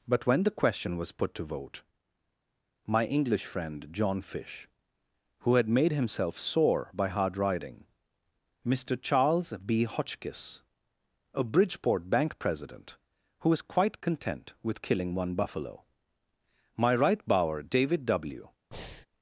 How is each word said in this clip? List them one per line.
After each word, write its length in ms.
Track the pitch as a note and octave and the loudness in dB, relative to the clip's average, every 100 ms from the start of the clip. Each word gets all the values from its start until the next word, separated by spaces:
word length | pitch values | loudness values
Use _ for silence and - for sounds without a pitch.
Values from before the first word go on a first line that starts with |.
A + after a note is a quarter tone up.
| - | 0
But 180 | A#2+ | 2
when 180 | - C#3 | 4 4
the 80 | G3 | 2
question 460 | - B2+ - - F2 | 2 2 2 -4 -2
was 140 | E2+ | -4
put 220 | - F#2+ | -2 -2
to 80 | - | -2
vote, 400 | D#2+ C#2+ C2+ - _ _ _ _ _ _ _ _ _ _ - | -6 -6 -8 -16 _ _ _ _ _ _ _ _ _ _ 0
my 180 | A2 | 0
English 400 | A#2 D3 C3 G2+ | 2 0 2 0
friend, 420 | - F#2+ D#2+ D2+ D2 | -2 -6 -4 -8 -8
John 300 | E2+ G#2 F#2+ | -2 -2 -2
Fish, 460 | - E2 - - - _ _ _ _ _ _ _ | -6 -10 -10 -16 -18 _ _ _ _ _ _ _
who 160 | A#2+ | 4
had 140 | B2 A2 | 4 4
made 240 | A#2+ E3 | 2 2
himself 480 | D3 A#2+ - E2+ - | 0 -2 -2 -4 -2
sore 520 | - E3 D3+ E2 - | -2 2 4 2 -2
by 160 | F#2 G2 | -4 -2
hard 260 | G2 F#2+ | 0 -2
riding; 500 | F#2 G2 F2+ C#2 A1+ - _ _ _ _ _ _ _ | 0 0 -2 -6 -16 -20 _ _ _ _ _ _ _
Mister 320 | A#2+ C3 - | -2 -2 -2
Charles 580 | B2+ - C3+ C#3 E3+ E3+ F#2 | -4 2 4 4 2 -2 -8
B. 200 | G2 A2+ | 0 0
Hotchkiss, 760 | A2+ - - - - - - - _ _ _ _ _ _ _ | 0 -2 -6 -8 -8 -8 -10 -12 _ _ _ _ _ _ _
a 100 | - | -4
Bridgeport 680 | A#2 C3+ G3 - B2+ G2 F2 | 0 2 2 0 0 0 2
bank 260 | A#2 D3+ - | 0 0 -2
president, 600 | G2 D#2 C#2+ G#1+ - - _ _ _ _ | -2 -2 -8 -14 -20 -20 _ _ _ _
who 100 | E3 | 2
was 140 | D#3+ | 2
quite 380 | - - G#3 - | 2 2 2 0
content 520 | - D#3+ - C#2 - - | -2 -2 -4 -6 -10 -8
with 220 | A2+ G#2+ | -6 -6
killing 320 | - G2+ F2+ | 0 0 0
one 180 | F2+ F2+ | -2 -2
buffalo; 500 | F2+ G2+ - B1+ G1+ _ _ _ _ _ _ _ _ _ - | -2 -4 -4 -8 -12 _ _ _ _ _ _ _ _ _ 0
my 180 | A#2+ | 2
right 300 | B2 D3 G#3 - | 4 4 2 2
bower, 360 | F#2 E2 D#2 | 4 4 -2
David 420 | D2+ B2+ C#3 E3 | 0 0 2 0
W. 460 | A#2+ F#2 D#2 B1 - _ _ - - - - _ | 2 0 -2 -10 -14 _ _ -14 -14 -16 -20 _